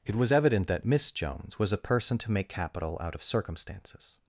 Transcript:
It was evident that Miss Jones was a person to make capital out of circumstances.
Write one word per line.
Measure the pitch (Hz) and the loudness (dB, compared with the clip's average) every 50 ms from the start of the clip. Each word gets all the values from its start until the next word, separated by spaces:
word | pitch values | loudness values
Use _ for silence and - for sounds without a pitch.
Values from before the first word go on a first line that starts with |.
| _ | _
It | - 104 | -2 2
was | 113 127 113 | 2 4 6
evident | 139 151 151 147 117 101 92 | 6 6 6 6 4 4 2
that | 90 92 80 - | 2 0 0 2
Miss | 110 139 147 - - | 2 2 2 2 -2
Jones | - - - 73 69 - - - - - | -2 -2 -4 -4 -4 -8 -10 -12 -2 -2
was | 107 95 | 0 0
a | 104 | 0
person | - - - 123 120 - - 123 117 | -2 0 0 0 0 2 0 -2 -2
to | - 113 | 0 0
make | 107 98 95 - | 0 0 0 -4
capital | - - 87 80 - 87 82 80 82 - | -6 -6 -6 -4 -4 -6 -4 -4 -4 -4
out | 82 82 78 | -6 -6 -6
of | 80 | -4
circumstances. | - - - 113 - - 82 - - - 95 95 - - - - - - - _ _ | -4 -2 -2 -2 -2 -2 -8 -8 -8 -10 -12 -12 -14 -18 -18 -18 -20 -20 -20 _ _